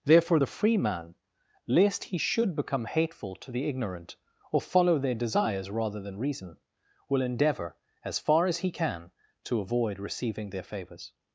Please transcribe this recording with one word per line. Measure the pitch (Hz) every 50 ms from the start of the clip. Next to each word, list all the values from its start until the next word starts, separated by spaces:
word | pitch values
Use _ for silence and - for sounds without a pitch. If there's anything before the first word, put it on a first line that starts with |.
| _
Therefore | 135 156 170 165 - 175
the | 151 139
free | - - - - 226 233
man, | 202 127 107 95 85 85 85 87 _ _ _ _ _ _ _ _ _ _
lest | - 123 165 196 202 190 - -
he | - 196 160
should | - - - 226 233 196 156
become | 147 143 - 143 131
hateful | 117 110 - 160 165 160 - - - 98 95
to | - - -
the | 117 123 143 156
ignorant, | 131 131 120 98 92 85 85 - - _ _ _ _ _ _ _
or | - 143
follow | - - - 185 180 180 170 139
their | 131 131 120
desires | 110 120 113 107 208 208 113 101 98 95 95
rather | 101 113 113 107 104 104
than | 98 101 95 98
reason, | 123 143 139 - 95 87 82 _ _ _ _ _ _ _ _ _ _ _
will | 139 135
endeavour, | 131 123 123 117 143 151 135 - 87 85 - _ _ _ _ _ _
as | 98 90 -
far | - - 151 165 175
as | 185 165 -
he | - 185
can, | - - 165 139 92 85 85 90 _ _ _ _ _ _ _
to | - 123 110
avoid | 98 92 120 123 117 107 98 92
receiving | 98 101 - - 131 117 104 - 107 101
their | 95 95 90
favours. | - 107 98 90 - 87 85 - - _ _ _ _